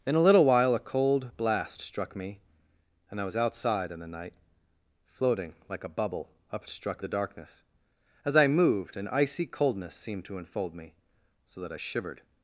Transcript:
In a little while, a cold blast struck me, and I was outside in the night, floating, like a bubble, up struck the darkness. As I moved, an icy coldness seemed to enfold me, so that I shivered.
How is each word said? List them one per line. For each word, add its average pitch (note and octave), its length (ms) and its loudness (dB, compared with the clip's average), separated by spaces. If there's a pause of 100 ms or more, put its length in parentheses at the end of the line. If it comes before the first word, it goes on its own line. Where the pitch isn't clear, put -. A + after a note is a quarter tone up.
In C#3+ 120 -2
a D#3+ 60 4
little F#3+ 220 8
while, B2+ 300 6
a A2+ 60 0
cold C3+ 580 0
blast A2 420 -2
struck - 360 -8
me, G2 240 -8 (720)
and G#2 100 -6
I - 20 -2
was F#2+ 140 -4
outside A2 540 0
in E2 80 -10
the E2+ 80 -10
night, E2+ 260 -10 (720)
floating, G2 480 -2 (160)
like F#2+ 140 -6
a D#2+ 120 -10
bubble, F#2 360 -4 (200)
up G#2+ 160 -6
struck - 360 -8
the F#2+ 140 -6
darkness. F#2+ 460 -6 (640)
As C#3+ 100 -2
I D3+ 120 8
moved, C#3 500 2
an G2 120 -8
icy C#3+ 360 -2
coldness G2 480 -2
seemed G2+ 320 -10
to G2 140 -10
enfold F2+ 340 -6
me, E2 220 -16 (500)
so - 160 -14
that E2+ 100 -8
I D#2 60 -10
shivered. F2 460 -8 (220)